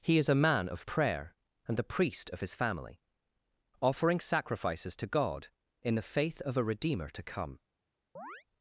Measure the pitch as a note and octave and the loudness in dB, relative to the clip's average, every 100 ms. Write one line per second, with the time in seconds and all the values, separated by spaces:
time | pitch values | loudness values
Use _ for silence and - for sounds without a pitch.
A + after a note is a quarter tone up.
0 | - D#3+ D3+ C#3 D#3 B2+ F2+ - - - | 6 6 6 6 6 4 0 -6 -4 0
1 | C3+ D2+ D#2 _ _ _ - A2+ - - | 2 0 -6 _ _ _ -4 -4 -2 0
2 | E3+ - - - F#2+ - A#2+ E2+ A#1+ - | 0 0 -8 -6 -6 -2 -2 -2 -8 -16
3 | _ _ _ _ _ _ _ _ B2+ C3+ | _ _ _ _ _ _ _ _ 0 4
4 | E3 F3 - D#3+ - A2+ F#2 E2 F#2 - | 2 2 0 -2 -2 -2 -2 -2 -6 -6
5 | G#2+ D#3 A#2 C#2+ - _ _ _ A#2+ A2+ | -2 0 0 -2 -10 _ _ _ -2 -2
6 | - - D#3+ - - B2+ A2+ A2 E3 A2+ | 0 -2 -2 -4 -2 0 0 -2 -2 -2
7 | D2+ - - - D#2 C2 _ _ _ _ | -4 -10 -10 -6 -6 -8 _ _ _ _
8 | _ C#5+ F#5+ F#5+ F#5+ _ | _ -16 -14 -16 _ _